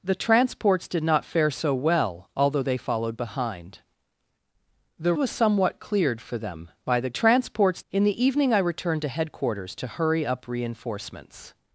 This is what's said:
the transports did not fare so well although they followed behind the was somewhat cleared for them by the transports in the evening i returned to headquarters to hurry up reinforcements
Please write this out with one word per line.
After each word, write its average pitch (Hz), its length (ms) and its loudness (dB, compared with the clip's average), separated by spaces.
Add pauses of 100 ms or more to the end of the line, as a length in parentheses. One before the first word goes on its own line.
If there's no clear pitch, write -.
the 185 120 0
transports 220 720 2
did 165 160 -2
not 156 220 2
fare 156 260 2
so 139 240 -2
well 127 600 0
although 143 280 2
they 127 140 0
followed 117 380 -2
behind 107 640 -6 (1160)
the 170 200 0
was 285 140 0
somewhat 208 480 2
cleared 151 420 0
for - 180 -8
them 85 320 -8 (140)
by 123 160 2
the 123 100 -4
transports 220 800 2
in 196 140 2
the 208 180 2
evening 262 300 2
i 208 60 4
returned 170 440 -2
to 147 60 -4
headquarters 120 680 -4
to 123 100 -6
hurry 160 380 0
up 123 220 -4
reinforcements 117 1080 -8 (200)